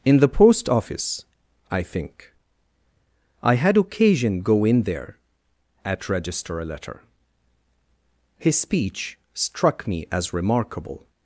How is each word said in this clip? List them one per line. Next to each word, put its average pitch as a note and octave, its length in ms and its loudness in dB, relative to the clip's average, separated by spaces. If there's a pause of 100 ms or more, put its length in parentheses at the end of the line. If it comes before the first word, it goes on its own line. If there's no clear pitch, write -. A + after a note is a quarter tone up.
"In C#3 140 6
the C#3 100 6
post G#3+ 400 4
office, - 580 -4 (440)
I F#2 140 -4
think. - 500 -10 (1080)
I A#2+ 120 4
had F#3 220 2
occasion E3 640 2
go G#2+ 240 2
in A#2 180 4
there E2 340 -8 (680)
at G2 240 -6
register F2 500 -6
a E2 60 -8
letter." - 380 -12 (1300)
His - 220 0
speech - 600 -6 (140)
struck - 540 -4
me E2+ 240 -6
as F2+ 220 -4
remarkable. G2 720 -4 (200)